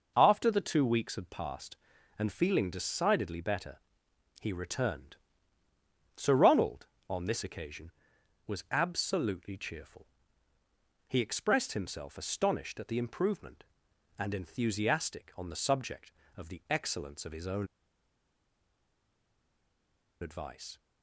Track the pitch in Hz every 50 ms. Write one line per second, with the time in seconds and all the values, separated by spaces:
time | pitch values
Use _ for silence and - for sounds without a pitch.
0 | _ _ _ 123 139 185 208 - - 233 202 - - - - 156 139 120 117 117
1 | 113 - - 117 90 - - - 85 71 65 - - - - _ _ _ _ -
2 | - _ _ - 107 107 - - 175 190 196 151 101 92 85 92 - - - -
3 | 170 196 214 160 104 82 85 85 87 104 101 90 - 71 67 - _ _ _ _
4 | _ _ _ _ _ _ _ - - 110 92 87 90 - - - 127 110 80 67
5 | 65 - - _ _ _ _ _ _ _ _ _ _ _ _ _ _ _ _ _
6 | _ _ _ - - 143 139 131 165 247 311 254 104 65 62 - - _ _ _
7 | _ - 95 90 87 95 117 - - 92 - - 80 73 73 - 85 80 _ _
8 | _ _ _ _ _ _ _ _ _ - 104 90 - _ 127 143 165 180 170 -
9 | - - - 180 139 107 95 87 _ - 98 95 - - 85 76 69 - - -
10 | - _ _ _ _ _ _ _ _ _ _ _ _ _ _ _ _ _ _ _
11 | _ _ - 127 113 - - - _ 208 214 262 - - - 107 92 82 - 82
12 | 71 71 - - - - - - 196 202 147 90 - - - - 113 - 117 120
13 | 120 117 - - 180 208 202 - - 64 62 _ - _ _ _ _ _ _ _
14 | _ _ _ - 101 98 101 95 90 - - - 120 113 98 104 104 113 143 160
15 | - - - - - - - - 90 87 82 - - - 139 135 120 - 71 -
16 | - - _ _ _ - _ - 87 82 92 82 _ - 147 156 - - - 92
17 | 73 71 71 - - 80 80 80 85 92 95 104 101 95 _ _ _ _ _ _
18 | _ _ _ _ _ _ _ _ _ _ _ _ _ _ _ _ _ _ _ _
19 | _ _ _ _ _ _ _ _ _ _ _ _ _ _ _ _ _ _ _ _
20 | _ _ _ _ 85 80 - 87 78 65 62 - - - - _ _ _ _ _